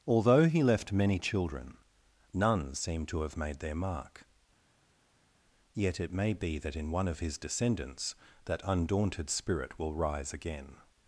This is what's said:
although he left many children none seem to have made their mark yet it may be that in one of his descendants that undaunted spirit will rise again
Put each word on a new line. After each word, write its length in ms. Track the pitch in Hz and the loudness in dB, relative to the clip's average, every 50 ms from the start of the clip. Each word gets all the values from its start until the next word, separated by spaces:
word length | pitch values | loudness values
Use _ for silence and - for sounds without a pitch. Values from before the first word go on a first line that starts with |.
| _ | _
although 400 | - 117 113 98 120 123 147 165 | 4 4 6 6 8 8 8 8
he 160 | 165 156 170 143 | 6 6 6 6
left 280 | 123 113 104 - - | 6 4 4 2 0
many 280 | 101 98 101 101 98 90 | 2 4 4 4 4 2
children 580 | - - - 98 90 82 73 65 64 65 - - _ _ _ _ _ _ _ _ _ _ - | 0 0 0 0 0 0 -4 -8 -10 -12 -16 -20 _ _ _ _ _ _ _ _ _ _ -2
none 400 | 92 101 113 113 92 71 67 69 | 2 2 4 4 2 0 -4 -6
seem 320 | - - 90 82 80 78 | -6 -4 -4 -4 -4 -4
to 140 | - - 80 | -4 -4 -4
have 160 | 78 76 - | -4 -4 -4
made 220 | - 76 76 73 67 | -6 -6 -6 -6 -6
their 160 | 80 78 76 | -8 -6 -4
mark 500 | 82 92 95 90 71 - - _ - - _ _ _ _ _ _ _ _ _ _ _ _ _ _ _ _ _ _ _ _ _ _ _ _ _ _ _ _ _ _ | -4 -4 -4 -4 -6 -8 -12 _ -20 -20 _ _ _ _ _ _ _ _ _ _ _ _ _ _ _ _ _ _ _ _ _ _ _ _ _ _ _ _ _ _
yet 260 | 110 101 92 85 - | 0 0 0 0 -2
it 120 | 90 82 | -4 -4
may 200 | 87 92 101 110 | -2 0 0 0
be 260 | 104 - 90 85 78 73 | 0 0 -2 -4 -4 -2
that 180 | - 76 73 | -4 -6 -6
in 140 | 80 76 76 | -4 -4 -2
one 180 | 80 90 95 90 | -2 0 0 0
of 120 | 78 | -2
his 200 | - 85 80 73 | -2 -4 -6 -6
descendants 760 | - - - - - 120 120 117 82 64 65 65 - - - - _ - - _ _ _ | -6 -8 -8 -4 0 0 0 0 0 -4 -10 -10 -10 -10 -10 -10 _ -20 -20 _ _ _
that 180 | - 85 - - | -6 -6 -4 -2
undaunted 640 | 98 95 90 82 82 101 98 107 95 - - 78 | 0 0 0 2 2 2 2 2 0 -2 -4 -6
spirit 520 | - - - - - 92 73 65 - - - | -6 -6 -6 -2 -2 -2 -2 -2 -6 -6 -6
will 160 | 80 78 76 | -6 -4 -2
rise 380 | 78 82 76 73 73 69 - - | -2 -2 -2 -2 -4 -6 -8 -10
again 420 | 71 - 85 78 71 67 69 67 - - _ _ _ _ | -8 -8 -8 -8 -8 -12 -16 -20 -20 -20 _ _ _ _